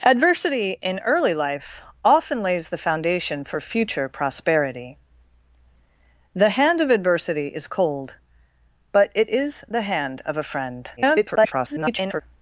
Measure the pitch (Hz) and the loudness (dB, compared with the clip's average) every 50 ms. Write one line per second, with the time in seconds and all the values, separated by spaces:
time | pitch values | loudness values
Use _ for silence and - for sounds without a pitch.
0 | - 247 262 240 285 359 349 - - 349 277 247 202 190 190 - - 185 190 190 | 6 6 6 6 4 4 4 2 0 0 0 0 -2 -2 -4 -4 -6 -6 -6 -4
1 | - - 285 349 330 208 165 151 147 143 143 143 - - - - - - - _ | -2 0 0 2 2 0 0 0 -2 -2 -4 -6 -8 -14 -18 -20 -20 -20 -20 _
2 | - 226 277 320 - - 302 233 202 185 180 175 160 - 180 160 - 175 160 160 | 4 6 6 6 4 -2 -6 -4 -2 -2 -2 -2 -2 -6 -8 -4 -2 -2 -2 0
3 | 160 170 180 180 - - 156 143 139 - - 151 - - - 226 226 214 - 147 | 0 0 0 0 -2 -4 -6 -6 -6 -6 -8 -8 -8 -4 -2 -2 -2 0 -2 -4
4 | 135 131 - - 147 135 - - - 165 160 156 147 135 123 123 123 127 143 _ | -4 -6 -4 -4 -2 -2 -2 0 0 2 2 2 2 0 -6 -10 -14 -16 -18 _
5 | _ _ _ _ _ _ _ _ _ _ _ _ _ _ _ _ _ _ _ _ | _ _ _ _ _ _ _ _ _ _ _ _ _ _ _ _ _ _ _ _
6 | _ _ _ _ _ _ _ 180 202 214 196 262 277 311 339 330 320 269 247 208 | _ _ _ _ _ _ _ 2 4 4 4 4 2 2 4 2 4 4 2 4
7 | 180 180 175 160 - - 165 151 143 143 - 156 - - - - 185 156 143 139 | 4 2 2 2 0 -2 -2 -2 -4 -6 -6 -8 -8 -6 0 0 0 0 0 -4
8 | 135 131 - _ _ _ _ _ _ _ _ _ _ _ _ _ _ _ - 202 | -8 -12 -16 _ _ _ _ _ _ _ _ _ _ _ _ _ _ _ 2 2
9 | 202 - _ 202 220 214 - 254 277 196 190 - - - 220 240 208 196 190 156 | 2 4 _ -2 0 2 2 0 0 -2 -6 -10 -8 -4 -4 -4 -2 -2 -2 -2
10 | 143 131 131 127 - - 147 156 147 - - 143 131 127 123 123 123 - - - | -2 -4 -6 -8 -8 -6 -6 -6 -6 -4 -6 -6 -6 -6 -8 -10 -12 -14 -6 0
11 | 254 277 311 214 208 - - 220 220 - - 131 127 - 285 160 160 196 226 - | 0 2 2 2 0 0 2 2 2 2 2 -2 -2 -2 -4 -2 -2 -2 -2 -2
12 | 190 190 190 156 - - - _ | -4 -4 -4 -6 -8 -10 -20 _